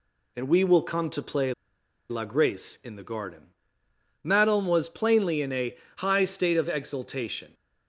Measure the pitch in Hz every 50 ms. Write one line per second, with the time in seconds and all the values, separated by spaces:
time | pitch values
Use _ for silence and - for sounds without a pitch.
0 | _ _ _ _ _ _ _ 123 131 135 160 185 190 180 175 170 - - - 170
1 | 165 156 - 147 - - - 143 135 131 123 _ _ _ _ _ _ _ _ _
2 | _ - 117 117 113 104 113 147 156 131 101 92 - - - - - 123 107 101
3 | 95 - 113 110 104 95 82 80 76 _ _ _ _ _ _ _ _ _ _ _
4 | _ _ _ _ - 151 190 208 214 220 214 208 196 180 175 170 147 - - -
5 | 214 226 226 220 202 175 160 147 143 135 135 127 123 120 - - - - _ -
6 | - 196 196 196 190 - - - 185 175 170 165 143 156 156 147 135 - - 131
7 | 120 - - 135 120 107 - - - 76 _ _ _ _ _ _ _